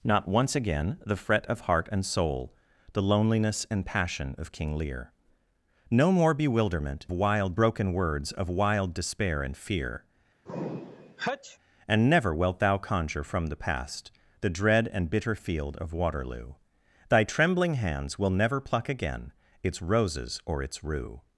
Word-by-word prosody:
Not 105 Hz, -5 st, +3 dB
once 120 Hz, -, +3 dB
again 95 Hz, -, -1 dB
the 105 Hz, 0 st, 0 dB
fret 105 Hz, +2 st, +1 dB
of 120 Hz, 0 st, -3 dB
heart 85 Hz, +1 st, +2 dB
and 95 Hz, -2 st, -1 dB
soul, 80 Hz, -10 st, -2 dB, 0.4 s
The 105 Hz, -, 0 dB
loneliness 110 Hz, +1 st, +3 dB
and 100 Hz, -5 st, -2 dB
passion 90 Hz, -8 st, -2 dB
of -, -, -10 dB
King 75 Hz, -1 st, -5 dB
Lear; 70 Hz, -6 st, -7 dB, 0.8 s
No 135 Hz, +10 st, +6 dB
more 165 Hz, -3 st, +6 dB
bewilderment 105 Hz, -, 0 dB
wild 100 Hz, 0 st, +1 dB
broken 115 Hz, -5 st, +2 dB
words 80 Hz, -5 st, -1 dB
Of 95 Hz, -, -4 dB
wild 100 Hz, 0 st, +1 dB
despair 85 Hz, -2 st, -2 dB
and 65 Hz, 0 st, -6 dB
fear. -, -, -5 dB, 1.8 s
And 110 Hz, +4 st, +5 dB
never 165 Hz, -, +5 dB
wilt 90 Hz, +2 st, 0 dB
thou 100 Hz, -1 st, +4 dB
conjure 80 Hz, -7 st, -3 dB
from 90 Hz, -1 st, -3 dB
the 75 Hz, -1 st, -5 dB
past -, -, -5 dB, 0.3 s
The -, -, 0 dB
dread 110 Hz, +6 st, +4 dB
and 90 Hz, -6 st, -2 dB
bitter 110 Hz, +3 st, -1 dB
field 75 Hz, -5 st, -5 dB
of 80 Hz, 0 st, -9 dB
Waterloo; 70 Hz, -7 st, -4 dB, 0.5 s
Thy 110 Hz, -, +7 dB
trembling 170 Hz, -, +3 dB
hands 75 Hz, -, -3 dB
will 100 Hz, -1 st, +2 dB
never 115 Hz, +8 st, +2 dB
pluck 125 Hz, -1 st, -2 dB
again 70 Hz, -, -5 dB, 0.3 s
Its -, -, -3 dB
roses 85 Hz, -, 0 dB
or -, -, -3 dB
its 65 Hz, -, -7 dB
rue. 75 Hz, -4 st, -7 dB
95 Hz, 150 wpm, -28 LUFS, 80-110 Hz, 1.8 s, Thy